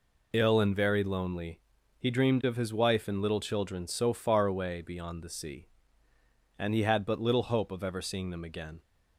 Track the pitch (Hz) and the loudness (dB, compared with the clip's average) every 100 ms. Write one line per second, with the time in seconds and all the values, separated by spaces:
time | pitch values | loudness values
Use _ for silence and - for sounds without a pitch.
0 | _ _ _ 113 110 113 101 98 101 104 | _ _ _ 2 4 6 4 2 2 2
1 | 98 95 92 90 85 - _ _ _ _ | 0 -2 -2 -4 -8 -12 _ _ _ _
2 | 127 120 131 131 131 120 113 110 117 110 | -2 2 4 4 2 -2 -2 2 4 4
3 | - 101 104 107 - 107 95 92 87 - | 0 -2 0 0 0 -2 -2 -6 -6 0
4 | 120 113 - 107 101 95 90 87 85 87 | 0 0 2 4 4 0 -2 -6 -8 -8
5 | 85 85 82 - 80 69 - _ _ _ | -8 -8 -10 -10 -10 -12 -16 _ _ _
6 | _ _ _ _ _ - 101 113 104 110 | _ _ _ _ _ -6 -2 0 2 2
7 | 101 110 113 123 92 113 98 92 95 92 | 0 0 2 2 2 -2 -2 -6 -6 -6
8 | - 98 92 87 82 82 78 80 _ _ | -6 -6 -6 -6 -8 -10 -12 -14 _ _
9 | _ | _